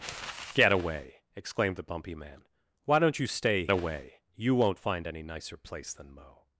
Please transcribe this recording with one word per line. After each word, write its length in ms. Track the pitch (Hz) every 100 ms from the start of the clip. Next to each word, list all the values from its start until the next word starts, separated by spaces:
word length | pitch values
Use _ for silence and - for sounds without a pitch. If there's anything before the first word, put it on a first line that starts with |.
| - - - - -
"Get 160 | - 110
away!" 460 | 98 85 76 67 - _
exclaimed 400 | - - - 101
the 80 | 90
Bumpy 320 | 80 82 92
Man. 320 | 80 73 71 _ _ _ _
"Why 120 | - 151
don't 220 | 160 143
you 80 | 131
stay 400 | - 120 101 82
away? 460 | 92 85 76 67 _ _ -
You 180 | 117
won't 240 | 127 107 90
find 300 | 107 90 82
any 160 | 80
nicer 340 | 80 80 - 82
place 380 | - 80 71
than 180 | - 71
Mo." 320 | 69 69 - _